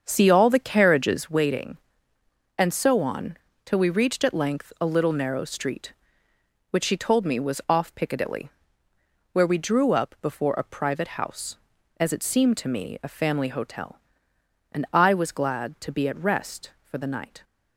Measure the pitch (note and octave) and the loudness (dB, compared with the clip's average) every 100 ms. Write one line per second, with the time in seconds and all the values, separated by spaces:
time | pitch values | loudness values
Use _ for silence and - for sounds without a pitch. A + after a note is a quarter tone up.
0 | - - F#3+ F3+ A#3 B3+ - G#3+ F#3+ D3+ | -4 4 6 8 6 4 2 4 6 6
1 | B2+ F#2 - D#3 D3 C3 - - _ _ | 2 -2 -2 0 0 -2 -8 -16 _ _
2 | _ _ _ _ _ - F3+ - C4+ A#3+ | _ _ _ _ _ -2 0 2 2 2
3 | C3+ - - - _ _ - F#3+ F3+ F3 | 0 -4 -10 -12 _ _ -4 0 2 2
4 | B3+ - C#4 E3 C#3+ C#3+ - - E3 E3 | 0 2 0 0 -2 -4 -10 -4 0 2
5 | E3 D3+ C3 C3 - - C#3 - - _ | 2 0 -2 -4 -8 -6 -6 -6 -14 _
6 | _ _ _ _ _ _ _ F#3 - F#3+ | _ _ _ _ _ _ _ -4 -2 -4
7 | - A3+ F3+ B2 C#3 C#3 - E3 E3+ - | 2 0 2 -2 -2 -4 2 2 0 -6
8 | - C3+ - A1 - _ _ _ _ _ | -6 -4 -4 -6 -12 _ _ _ _ _
9 | _ _ _ F#3 F3 F3 D#3+ A#3 C#4 D3 | _ _ _ 0 2 0 0 2 2 2
10 | B2 - D3+ - D3 - - - C#3+ C#3+ | -2 -6 -8 -2 -2 -2 -6 -4 -4 -4
11 | E3+ - - - - - _ _ _ _ | -6 -6 -8 -8 -14 -14 _ _ _ _
12 | E3 - - B3+ C4 A3 C3 A#2 F2+ - | -2 -2 -2 2 4 2 -2 -6 -6 -10
13 | D3 - D#3 D3 C3 B2+ - - - - | -12 -4 -2 0 -2 -4 -8 -10 -12 -16
14 | _ _ _ _ _ _ _ D3 - E3+ | _ _ _ _ _ _ _ -8 0 2
15 | F#3 F#3+ E3 - C#3 B2+ A#2 - - D3 | 4 2 -2 -2 -4 -4 -8 -10 -8 -4
16 | C#3 C3 F#3 F#3+ - - - _ _ C3+ | -4 -2 -2 -4 -6 -16 -20 _ _ -8
17 | C3+ B2+ - - _ _ _ | -6 -8 -10 -20 _ _ _